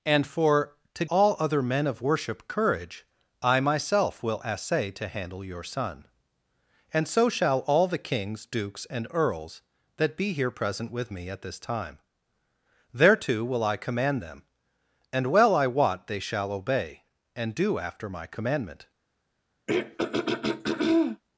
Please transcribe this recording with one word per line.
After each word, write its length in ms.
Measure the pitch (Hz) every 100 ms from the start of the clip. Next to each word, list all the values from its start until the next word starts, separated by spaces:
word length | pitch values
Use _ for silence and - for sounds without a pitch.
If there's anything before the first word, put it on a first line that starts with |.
And 200 | 156 147
for 520 | 139 - 160 147 143 _ _
to 120 | -
all 320 | 165 180 208 -
other 220 | 156 147
men 260 | 123 131 151
of 140 | 123
worship 460 | 131 156 - 107 -
courage, 580 | - 214 90 90 - _ _ _ _
I 180 | 123 131
myself 600 | 139 151 - 202 131 -
will 180 | 117 110
assay 480 | 117 101 - 170 101
to 160 | - 101
handle 360 | 104 90 92
your 180 | 95 87
son, 440 | 85 - 113 71 - _ _ _ _ _ _ _ _
and 160 | 160 156
so 200 | - 233
shall 300 | - 160 135
all 260 | 135 147 185
the 120 | 170
kings, 460 | - 123 98 107
dukes, 400 | - 117 101 - -
and 200 | 127 113
earls 500 | 170 147 82 78 - _ _ _ -
that 200 | 151 151
be 160 | 202
here 180 | 147 127
present 400 | - 104 98 117
with 200 | 120 123
me 180 | 92 90
at 140 | 95
this 160 | 92 -
time; 400 | - 117 82 65 _ _ _ _ _ _ _ _ _
thereto 480 | 117 170 214 - 110
will 200 | 117 123
I 140 | 110 104
command 460 | - 120 139 139
them, 220 | 82 71 _ _ _ _ _ _ _
and 140 | 131 127
well 280 | 180 233 170
I 100 | 131
wot 400 | 127 123 92 -
they 140 | 104
shall 320 | - 104 101
obey 500 | 101 95 131 82 71 _ _ _
and 180 | - 113
do 240 | 110 202 120
after 320 | 87 - 104
my 180 | 90 82
commandment. 600 | - 113 147 95 73 - _ _ _ _ _ _ _ - - - - - - - - - - - - 320 330 277 214 _